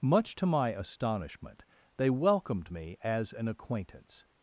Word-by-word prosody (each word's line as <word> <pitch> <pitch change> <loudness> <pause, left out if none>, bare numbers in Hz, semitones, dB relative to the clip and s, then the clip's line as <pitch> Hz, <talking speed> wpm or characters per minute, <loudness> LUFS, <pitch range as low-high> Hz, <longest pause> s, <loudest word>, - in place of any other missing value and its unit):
Much 200 +12 +5
to 190 - 0
my 145 -8 +4
astonishment 105 - -5 0.3
they 130 0 +4
welcomed 130 - +2
me 85 +1 -10
as 110 -2 -1
an 115 0 -3
acquaintance. 110 -4 -8
115 Hz, 135 wpm, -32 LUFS, 95-135 Hz, 0.3 s, Much